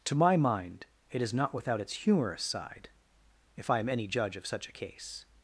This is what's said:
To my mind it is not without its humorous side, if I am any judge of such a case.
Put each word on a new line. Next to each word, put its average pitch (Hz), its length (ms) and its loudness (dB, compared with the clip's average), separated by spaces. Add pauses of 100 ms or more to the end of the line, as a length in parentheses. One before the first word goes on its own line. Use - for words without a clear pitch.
To 143 100 0
my 175 220 8
mind 95 480 0 (240)
it 127 120 -2
is 113 120 -2
not 135 200 0
without 117 280 -2
its 98 120 -8
humorous 135 500 2
side, - 460 -8 (680)
if - 120 -6
I 120 100 4
am 110 100 0
any 120 200 -2
judge 101 280 -2
of 95 100 -12
such - 220 -6
a - 40 -18
case. - 540 -12 (180)